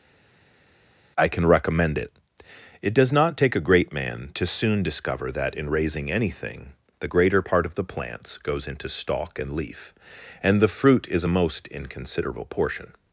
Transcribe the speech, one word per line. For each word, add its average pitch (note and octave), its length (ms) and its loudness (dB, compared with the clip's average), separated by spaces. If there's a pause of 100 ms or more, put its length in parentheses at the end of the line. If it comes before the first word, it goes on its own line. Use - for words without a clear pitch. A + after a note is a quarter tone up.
(1160)
I D#2+ 120 2
can E2+ 180 0
recommend D#2+ 500 4
it. - 160 -6 (680)
It G#2 100 -2
does B2+ 200 4
not D3+ 240 2
take C3 180 2
a D#2 120 -2
great F2 260 4
man C2 420 -6
to F#2 100 -2
soon G#2+ 380 0
discover C2+ 480 -4
that, C2+ 240 -4
in D2+ 140 -6
raising D2+ 420 -2
anything, E2 640 -4 (260)
the - 80 -6
greater F2+ 380 4
part F2+ 260 0
of D#2 80 -8
the G2 80 -2
plants B1 560 -10
goes D2 280 -6
into D2 220 -10
stalk - 480 -6
and C#2+ 180 -6
leaf, - 380 -8 (480)
and G2+ 200 4
the G#2+ 80 6
fruit C3 400 4
is F2 160 0
a F2 40 0
most F2 420 0
inconsiderable C2+ 760 -8
portion. - 480 -6 (200)